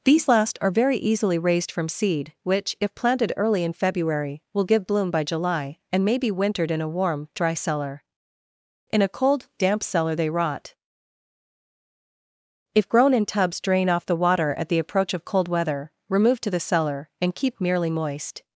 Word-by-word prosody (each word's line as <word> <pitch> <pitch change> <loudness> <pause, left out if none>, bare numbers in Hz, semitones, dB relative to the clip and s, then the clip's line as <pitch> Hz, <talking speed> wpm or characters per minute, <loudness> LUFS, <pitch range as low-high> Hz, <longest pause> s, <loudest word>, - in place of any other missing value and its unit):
These 300 +4 +5
last 225 -4 +4
are 195 - +2
very 250 +6 +3
easily 215 -5 +1
raised 175 +1 +1
from 165 -2 -3
seed, 160 -4 -2
which, 190 +2 -1
if 205 0 -2
planted 245 -2 +1
early 205 -4 +1
in 170 - -2
February, 155 -6 -2
will 200 -1 +1
give 215 0 +2
bloom 205 -3 0
by 160 -2 0
July, 160 -2 -3
and 190 +1 +2
may 225 +5 +3
be 250 -4 -1
wintered 195 -4 -1
in 160 -1 -1
a 155 - -3
warm, 160 -4 -2
dry 165 -1 0
cellar. 145 -4 -4 0.9
In 215 - +4
a 195 - +4
cold, 265 +6 0
damp 205 +2 +1
cellar 160 -4 0
they 160 -1 -1
rot. 170 - -3 2.0
If 215 -2 +4
grown 255 +3 +6
in 220 -3 +3
tubs 185 -4 -1
drain 185 -1 +2
off 175 0 +1
the 175 - 0
water 175 -4 +2
at 165 - -5
the 170 - +2
approach 195 +4 0
of 170 -2 -5
cold 190 -3 0
weather, 155 -4 -2 0.2
remove 225 +6 +3
to 210 - -3
the 175 -1 -1
cellar 155 -3 -1
and 180 0 0
keep 260 -6 -3
merely 180 -2 +1
moist. 155 -3 -5
180 Hz, 185 wpm, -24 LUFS, 160-205 Hz, 2.0 s, grown